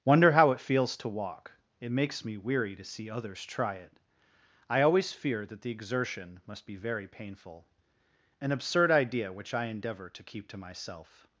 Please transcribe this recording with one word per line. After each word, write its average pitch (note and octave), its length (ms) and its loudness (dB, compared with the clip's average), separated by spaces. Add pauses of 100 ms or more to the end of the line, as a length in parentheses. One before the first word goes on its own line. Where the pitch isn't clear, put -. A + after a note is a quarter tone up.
Wonder D#3+ 280 10
how D3+ 180 8
it B2+ 100 2
feels C3 380 0
to - 100 -10
walk? G2+ 440 -8 (280)
It A#2+ 120 -8
makes C#3 340 -2
me A2 100 -6
weary G#2+ 400 -2
to F#2+ 80 -16
see A2 240 -12
others A2 380 -10
try G#2+ 300 -4
it; F2+ 240 -18 (680)
I B2 140 2
always E3+ 300 4
fear A2+ 340 -4
that G#2+ 160 -14
the B2+ 80 -6
exertion G#2+ 760 -4
must - 180 -16
be G#2 100 -12
very G#2 320 -8
painful F#2+ 580 -16 (760)
an C#3 100 -2
absurd E3 380 2
idea B2 420 2
which G2 220 -10
I A#2 120 -2
endeavor G#2+ 440 -8
to - 140 -18
keep G2+ 240 -12
to - 100 -14
myself... F2+ 680 -16 (140)